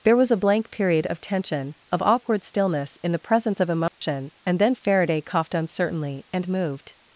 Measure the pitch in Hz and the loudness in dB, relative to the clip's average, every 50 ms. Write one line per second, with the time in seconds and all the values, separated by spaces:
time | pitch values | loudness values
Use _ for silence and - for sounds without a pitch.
0 | _ 220 233 247 262 240 240 190 202 196 202 220 220 - - - 202 185 170 156 | _ 6 6 6 6 4 4 2 4 2 2 2 0 -6 -4 -2 2 2 2 2
1 | 156 175 175 - - - 208 190 190 - 160 143 135 139 151 _ _ _ - 180 | 2 0 -4 -6 -4 -4 -4 -4 -2 -2 -4 -4 -6 -8 -10 _ _ _ -4 0
2 | - 196 226 247 - - 220 202 - - - 208 196 190 165 143 139 - - - | 2 2 2 2 0 -2 -2 -2 -2 -4 -2 0 0 0 0 -2 -4 -6 -10 -6
3 | - 175 170 160 - - 226 233 - 220 196 - 185 165 170 165 160 170 _ _ | -4 -2 -2 -2 0 0 0 0 2 -2 0 0 0 0 0 -2 -2 -4 _ _
4 | - 165 143 135 135 147 _ _ _ 185 180 175 202 233 262 - - 202 196 190 | -6 -4 -4 -4 -8 -12 _ _ _ -2 2 2 2 2 2 0 0 2 2 2
5 | 175 165 160 156 - - - 170 160 - - 165 160 - - - 180 - - 160 | 2 2 0 -2 -4 -2 -2 -2 -2 0 -2 -4 -4 -4 -2 -2 -2 -2 -2 -4
6 | 151 143 139 135 - _ - 185 180 180 185 190 180 156 139 139 - - - _ | -6 -6 -8 -10 -10 _ -6 -4 -4 -2 -2 -2 -2 -2 -4 -8 -12 -20 -20 _
7 | _ _ _ | _ _ _